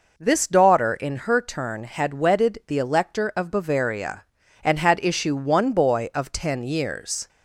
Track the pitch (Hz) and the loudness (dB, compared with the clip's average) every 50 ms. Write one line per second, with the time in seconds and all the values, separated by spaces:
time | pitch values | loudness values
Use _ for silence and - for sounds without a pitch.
0 | _ _ _ _ 160 220 311 - - - - 185 185 196 185 151 120 113 110 - | _ _ _ _ 0 2 2 2 0 2 4 6 6 8 6 4 2 0 -2 -2
1 | - 147 139 127 - 226 233 247 240 - - 156 131 117 110 107 113 120 - - | -4 -6 -6 -6 -2 0 0 0 0 -4 -8 -6 -6 -6 -6 -8 -10 -12 -4 -4
2 | 147 143 143 139 156 170 196 202 226 233 208 - _ - 147 139 127 127 147 165 | -4 -4 -2 0 2 2 4 4 2 0 0 -4 _ -4 -2 -2 -2 0 0 0
3 | 185 _ - 214 214 214 - 185 180 170 180 202 175 156 147 135 127 120 110 104 | 0 _ -4 -4 -4 -4 -4 -6 -6 -4 -4 -6 -2 0 -2 0 0 -2 -2 -4
4 | 95 69 - - _ _ _ _ _ _ _ _ - 151 156 151 165 175 170 - | -6 -8 -10 -12 _ _ _ _ _ _ _ _ -2 -2 0 2 4 2 2 4
5 | - 175 170 - - 160 143 139 139 139 151 175 226 269 233 185 147 131 120 113 | 0 -2 -2 -2 -2 -2 -4 -2 0 2 2 2 2 2 2 2 2 4 2 0
6 | 117 - - 139 135 - - - - 156 139 127 120 127 151 160 143 104 67 50 | -2 -4 -6 -6 -8 -6 -10 -6 -4 -4 -4 -4 -4 -4 -4 -4 -4 -4 -6 -10
7 | - - - - - _ _ _ | -10 -10 -8 -8 -10 _ _ _